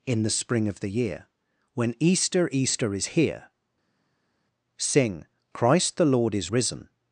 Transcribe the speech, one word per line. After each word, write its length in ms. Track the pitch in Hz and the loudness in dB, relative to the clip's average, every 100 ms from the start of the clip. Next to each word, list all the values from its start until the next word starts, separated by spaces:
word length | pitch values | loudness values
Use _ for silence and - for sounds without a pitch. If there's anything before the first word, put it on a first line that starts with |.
In 180 | - 117 | -2 0
the 60 | 110 | 0
spring 380 | - - 120 104 | -2 -2 -2 -2
of 120 | 95 | -4
the 100 | 101 | -6
year, 380 | 104 113 73 - _ _ _ _ | -2 -4 -6 -14 _ _ _ _
When 200 | - 117 117 | -4 -4 2
Easter 480 | 160 185 - 180 165 | 2 2 0 0 0
Easter 420 | 135 131 - 117 | 0 -2 -2 -2
is 200 | 98 - - | -2 -2 0
here, 340 | 120 58 - _ _ _ _ _ _ _ _ _ _ _ _ - | 0 -2 -16 _ _ _ _ _ _ _ _ _ _ _ _ -10
Sing, 480 | - 147 120 82 - _ _ | 0 2 2 -4 -14 _ _
Christ 460 | - 120 170 - - | 0 4 4 2 0
the 80 | 160 | 2
Lord 300 | 127 117 101 | 4 2 -2
is 160 | 87 | -2
risen 400 | 120 - - - _ _ | -2 -2 -6 -16 _ _